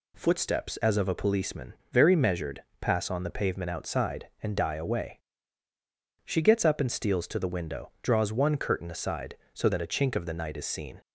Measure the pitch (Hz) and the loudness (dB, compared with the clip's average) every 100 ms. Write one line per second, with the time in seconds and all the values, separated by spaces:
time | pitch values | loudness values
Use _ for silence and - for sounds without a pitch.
0 | _ - 165 175 - 78 - - 113 104 | _ -2 0 0 0 -2 -2 0 2 2
1 | 95 90 104 98 92 - 62 - _ 123 | 0 0 2 0 -2 -8 -12 -16 _ 4
2 | 127 180 117 87 73 - _ _ - 90 | 6 6 4 2 -4 -8 _ _ 0 0
3 | - 90 90 - 98 95 87 85 - 131 | 0 -2 -2 0 -2 0 -4 -4 -4 -2
4 | 101 73 - _ 104 101 82 78 85 113 | -2 -4 -10 _ -2 0 0 -2 -2 -2
5 | 65 - _ _ _ _ _ _ _ _ | -4 -10 _ _ _ _ _ _ _ _
6 | _ _ - 170 160 220 165 147 127 - | _ _ -4 2 4 6 4 4 -2 0
7 | 104 92 - 104 92 90 80 67 - _ | 0 0 0 -2 -2 -2 -4 -6 -8 _
8 | - 110 107 110 147 147 - - 85 82 | 2 2 2 2 0 0 0 -2 -2 -6
9 | 95 78 64 - _ - 110 92 85 - | -4 -4 -6 -12 _ 0 2 2 -2 0
10 | 135 104 82 82 80 71 - - 71 57 | 0 0 -2 -4 -4 -6 -6 -6 -8 -12
11 | _ | _